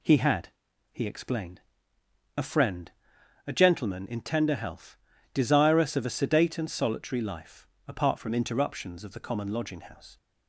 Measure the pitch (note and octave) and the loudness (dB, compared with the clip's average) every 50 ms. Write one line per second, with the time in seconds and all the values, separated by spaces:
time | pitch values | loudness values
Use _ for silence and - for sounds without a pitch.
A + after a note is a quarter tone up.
0 | _ - D#3 B2+ A#2+ D3+ A2+ F2+ - - _ _ _ _ _ _ _ _ _ - | _ 6 4 6 6 2 0 0 -4 -12 _ _ _ _ _ _ _ _ _ -4
1 | A#2 G#2 - - - - B2+ A2+ F#2 E2+ F2+ - _ _ _ _ _ _ _ _ | -4 -4 -4 -8 -6 -4 -4 -4 -4 -8 -14 -18 _ _ _ _ _ _ _ _
2 | _ _ _ _ _ _ _ - C#3+ - - D#3 C3+ G#2+ F2+ F2+ E2+ - _ _ | _ _ _ _ _ _ _ -8 -8 -2 2 2 2 2 0 -6 -10 -14 _ _
3 | _ _ _ _ _ _ _ _ _ - C3 - F#3 F#3 F3 - B2 G#2 F2+ F#2 | _ _ _ _ _ _ _ _ _ -8 2 4 6 6 6 2 0 -4 -4 -4
4 | G2 - A#2+ A#2 - - - D#3 D#3 D3+ C#3+ G#2+ A2 F2 E2 - - - - _ | -6 -6 -8 -8 -4 -2 0 0 2 2 0 -2 -4 -8 -8 -10 -16 -20 -20 _
5 | _ _ _ _ _ _ _ C#3 B2 A2 D3 C#3+ D3+ D#3 D#3+ E3 D#3+ C#3 - C#3+ | _ _ _ _ _ _ _ -2 2 4 6 6 6 6 6 4 2 2 -2 -4
6 | A2 - - - D3 C3+ - D#3+ E3+ E3 - - D#3+ D3 - - C#3 A#2 A2 - | -4 -4 -2 -2 0 4 4 4 4 4 0 -6 -6 -6 -4 -2 -2 -2 -2 -4
7 | - - C3 B2 A2+ G#2 F2 E2 - - - - _ _ _ _ _ - C3+ - | -6 -4 -4 -2 -2 -2 -6 -8 -10 -16 -20 -20 _ _ _ _ _ -14 -4 0
8 | D3+ C#3 C3+ - - - A2+ A#2+ A#2 - A#2+ B2 C#3+ - - - - G2 F2 F2 | 0 0 0 0 -4 -2 0 0 0 0 0 0 -2 -2 -4 -10 -10 -10 -10 -10
9 | G#2 G2 - - - - A#2+ G#2 G2+ G2+ G#2 A#2 A2 - F#2+ E2 - - - - | -12 -12 -12 -12 -8 -4 -4 -4 -2 -2 -4 -4 -4 -6 -10 -12 -14 -16 -20 -20
10 | - - - _ _ _ _ _ _ | -20 -20 -20 _ _ _ _ _ _